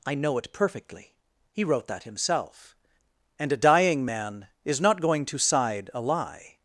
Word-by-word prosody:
I 135 +1 -3
know 145 -2 -1
it 120 - -6
perfectly. 200 -2 -5 0.4
He - - -2
wrote - - -1
that - - -9
himself. - - -4 0.6
And 150 -1 -3
a 145 - +1
dying 155 -3 +5
man 105 -4 -7 0.2
is 150 0 -1
not 205 0 +4
going 160 -3 0
to 140 - -6
side 110 -7 +1
a 125 - -7
lie. 155 +8 -4
145 Hz, 170 wpm, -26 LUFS, 120-160 Hz, 0.6 s, dying